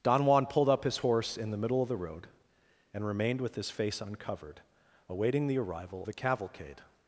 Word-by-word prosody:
Don 130 Hz, +3 st, +5 dB
Juan 140 Hz, -1 st, +7 dB
pulled 140 Hz, 0 st, +3 dB
up 135 Hz, -, +5 dB
his 135 Hz, -4 st, +1 dB
horse 115 Hz, -3 st, +1 dB
in 110 Hz, -1 st, -5 dB
the 105 Hz, -, -4 dB
middle 120 Hz, +5 st, +1 dB
of 130 Hz, -, -1 dB
the 125 Hz, -, 0 dB
road, 85 Hz, -4 st, -9 dB, 0.7 s
and 105 Hz, +1 st, -5 dB
remained 110 Hz, +5 st, 0 dB
with 120 Hz, -, -4 dB
his 105 Hz, -, -4 dB
face 105 Hz, 0 st, -3 dB
uncovered, 100 Hz, -7 st, -9 dB, 0.5 s
awaiting 120 Hz, +10 st, +1 dB
the 135 Hz, -1 st, +1 dB
arrival 95 Hz, -3 st, -6 dB
the 110 Hz, -, -7 dB
cavalcade. 130 Hz, -8 st, -4 dB
115 Hz, 195 wpm, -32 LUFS, 105-130 Hz, 0.7 s, Juan